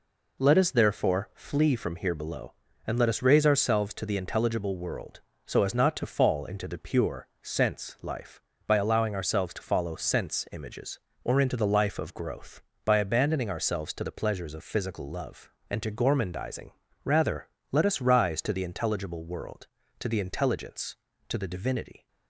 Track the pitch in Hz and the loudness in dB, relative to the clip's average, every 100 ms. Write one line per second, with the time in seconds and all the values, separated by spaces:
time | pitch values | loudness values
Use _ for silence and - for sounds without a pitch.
0 | _ _ _ _ 139 170 180 123 107 - | _ _ _ _ 4 6 4 4 4 4
1 | 101 92 - _ - 143 156 123 87 85 | 2 2 -2 _ -4 2 4 2 -2 -2
2 | 92 80 78 73 58 _ _ _ - 120 | -2 -2 -4 -6 -10 _ _ _ -4 2
3 | 117 - 127 151 147 139 - 107 104 - | 2 4 6 6 6 2 2 0 0 -6
4 | 98 98 92 110 117 113 98 92 87 67 | -4 -2 0 0 0 0 -2 -4 -4 -6
5 | - - _ _ - 120 98 120 139 - | -8 -16 _ _ 0 2 2 4 2 0
6 | 104 - 120 73 71 98 87 82 - 127 | -8 2 2 2 -6 -8 -6 -8 0 2
7 | 98 65 - _ - - 120 73 - - | 2 -2 -14 _ -8 0 0 0 -14 -10
8 | 82 71 - - _ _ - 107 104 113 | -8 -8 -10 -20 _ _ 0 2 4 2
9 | 113 101 92 104 92 - - 98 87 80 | 0 -2 0 0 -2 -6 -2 0 0 -4
10 | - 123 90 - - 82 67 - - - | -2 -2 -2 -8 -8 -10 -10 -12 -14 -16
11 | _ _ - 131 135 120 104 104 104 - | _ _ 0 2 2 2 2 4 2 -2
12 | 85 - 82 58 - - _ _ - - | -8 -6 -8 -8 -12 -20 _ _ 2 2
13 | 98 117 143 151 110 82 - 82 78 - | 4 2 2 0 -2 -2 -2 -2 -4 -4
14 | 85 - 107 95 80 78 - 107 92 87 | -6 -2 -2 -2 -6 -10 -4 -2 -2 -6
15 | 71 87 73 - - _ _ 113 110 107 | -8 -8 -8 -12 -20 _ _ -4 -4 0
16 | 123 143 98 76 57 - - _ _ _ | 2 2 0 -4 -8 -10 -14 _ _ _
17 | - 156 127 76 - _ _ 143 196 - | 0 2 2 -2 -8 _ _ 0 0 0
18 | 123 127 95 80 - 95 90 - 117 104 | 4 4 4 -2 -2 -2 -4 -2 -2 -2
19 | 92 82 82 87 55 - - _ _ _ | -4 -8 -6 -8 -8 -12 -20 _ _ _
20 | 117 110 95 - 135 92 - - - - | -2 -2 -2 -2 0 0 -6 -10 -12 -12
21 | _ _ _ 107 95 90 113 127 - - | _ _ _ -4 -4 -4 -2 -4 -6 -16
22 | _ _ | _ _